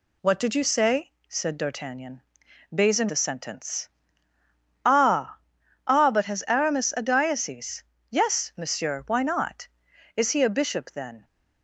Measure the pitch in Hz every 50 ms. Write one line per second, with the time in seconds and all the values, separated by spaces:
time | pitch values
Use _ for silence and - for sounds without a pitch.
0 | _ _ _ _ - 190 190 190 - 233 226 285 277 - - 240 214 220 247 285
1 | 330 _ _ _ _ _ - - - 165 151 147 156 147 139 - 147 135 127 127
2 | 131 127 131 131 _ _ _ _ _ _ - - - _ - 165 202 214 214 226
3 | 233 208 151 - - 151 135 131 - - 101 80 - - - - - _ _ _
4 | _ _ _ _ _ _ _ _ _ _ _ _ _ _ _ _ _ 240 269 285
5 | 277 233 185 147 131 - - _ _ _ _ _ _ _ _ _ _ - 262 294
6 | 302 277 220 214 196 202 208 190 - - 226 262 302 311 294 269 226 - - 247
7 | 226 254 254 262 302 330 294 247 - - 131 120 - - - - _ _ _ _
8 | _ _ 220 294 427 440 - - - - _ - 170 - - - 165 151 139 139
9 | 135 - 220 240 262 294 349 - - - - - - _ _ _ _ _ _ _
10 | _ _ _ - 226 220 - 294 269 220 202 269 294 - - 170 127 - _ 143
11 | 131 123 117 110 101 _ _ _ _ _ _ _